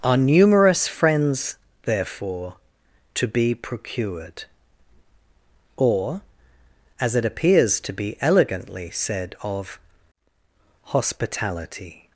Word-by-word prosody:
Are 125 0 +4
numerous 190 +7 +6
friends, 145 -4 +1 0.3
therefore, 90 -2 -4 0.6
to 125 - 0
be 120 +1 +1
procured? 105 -9 -8 1.3
or, 150 - 0 0.8
as 120 0 -1
it 120 -2 +1
appears 140 - +4
to - - -8
be 105 +2 -6
elegantly 90 -2 +1
said 95 -2 -4
of 100 -2 -7 1.2
hospitality. 85 -5 -4
115 Hz, 85 wpm, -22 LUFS, 95-145 Hz, 1.3 s, numerous